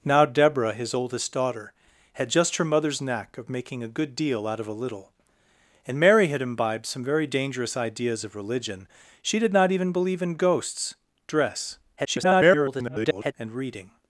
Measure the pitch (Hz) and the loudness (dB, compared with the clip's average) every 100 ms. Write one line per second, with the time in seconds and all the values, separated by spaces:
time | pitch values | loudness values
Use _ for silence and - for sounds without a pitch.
0 | 143 143 147 127 151 147 113 107 117 127 | 4 4 6 6 4 4 -2 -2 -4 -2
1 | 123 120 - 135 127 113 107 _ _ _ | -2 -6 -6 -2 -4 -4 -14 _ _ _
2 | _ - 127 165 170 - 165 151 151 139 | _ -8 0 2 2 0 2 2 0 -4
3 | 135 117 98 - 110 127 - 127 117 117 | -4 -4 -6 -14 -8 -10 -8 -10 -8 -4
4 | 151 123 151 117 107 110 107 107 123 104 | -6 -2 -2 0 -2 -4 -6 -6 -6 -8
5 | 95 _ _ _ _ _ _ _ - 135 | -16 _ _ _ _ _ _ _ -8 4
6 | 175 220 175 143 127 117 113 113 - 135 | 6 6 4 0 -4 0 -2 -2 -6 -8
7 | 127 156 151 135 139 127 117 131 113 107 | -2 -2 0 -2 -2 -4 -4 -4 -4 -2
8 | 120 113 104 104 101 127 113 95 95 _ | -2 -2 -6 -10 -6 -6 -6 -12 -14 _
9 | - _ - 214 226 196 185 190 185 180 | -20 _ -4 0 2 4 4 2 0 0
10 | 185 185 180 160 180 147 - - - - | -2 -2 -4 0 2 2 -2 -8 -10 -10
11 | _ _ - 156 123 - - - _ - | _ _ -2 0 0 -2 -12 -14 _ -8
12 | 139 - 185 185 170 147 139 131 120 127 | -4 0 4 6 8 6 2 -2 -6 -2
13 | 113 - 147 - 110 120 131 110 95 _ | -2 0 -6 -6 -8 -6 -8 -8 -16 _